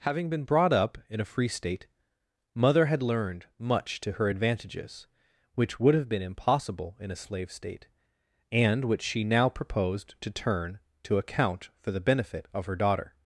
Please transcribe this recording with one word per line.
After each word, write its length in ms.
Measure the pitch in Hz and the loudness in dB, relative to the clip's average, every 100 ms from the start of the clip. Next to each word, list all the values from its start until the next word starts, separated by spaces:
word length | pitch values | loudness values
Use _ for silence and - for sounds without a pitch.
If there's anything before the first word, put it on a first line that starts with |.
Having 300 | 147 147 170 | -2 -2 -2
been 140 | 156 | -4
brought 280 | 139 151 180 | 2 4 6
up 240 | 117 113 - _ | 4 2 -2 _
in 100 | 110 | -6
a 60 | |
free 220 | 104 - 123 | -4 0 -2
State, 380 | - 87 92 - _ _ _ _ _ _ | -2 -4 -6 -8 _ _ _ _ _ _
mother 320 | 120 127 151 156 | 2 4 6 4
had 160 | 156 | 2
learned 420 | 123 117 101 87 - _ | 0 0 -2 -8 -16 _
much 420 | 120 117 - - | -2 -2 -2 -8
to 120 | 104 | -6
her 160 | 95 101 | 0 0
advantages, 800 | 95 113 120 98 - - - - _ _ _ _ - | 2 0 0 -6 -12 -12 -18 -20 _ _ _ _ -2
which 220 | 117 - | 0 4
would 160 | 123 | 4
have 140 | 156 127 | 4 0
been 140 | 104 | -4
impossible 760 | 92 92 - 139 - 92 90 101 | -4 -2 0 2 0 -8 -10 -10
in 120 | 101 | -10
a 40 | 87 | -10
slave 360 | - 95 92 | -8 -8 -8
State, 360 | - 92 - - _ _ _ _ _ _ | -10 -12 -12 -18 _ _ _ _ _ _
and 360 | 117 113 110 123 | 2 4 2 0
which 160 | 107 | -2
she 240 | - 117 107 | -2 -2 2
now 240 | 117 127 | 4 2
proposed 640 | - - 107 92 101 - - | 0 -4 0 0 -2 -8 -12
to 80 | 110 | -10
turn 500 | - - 92 87 98 _ _ | -4 -2 -2 -4 -12 _ _
to 140 | - 101 | -2 -2
account 500 | - - 113 92 - _ | 0 -2 -2 -2 -12 _
for 140 | - | -6
the 80 | 95 | -2
benefit 480 | 90 131 104 82 - | 2 0 -2 -10 -8
of 100 | 98 | -8
her 120 | 92 92 | -6 0
daughter. 380 | 101 95 - _ | 2 2 -4 _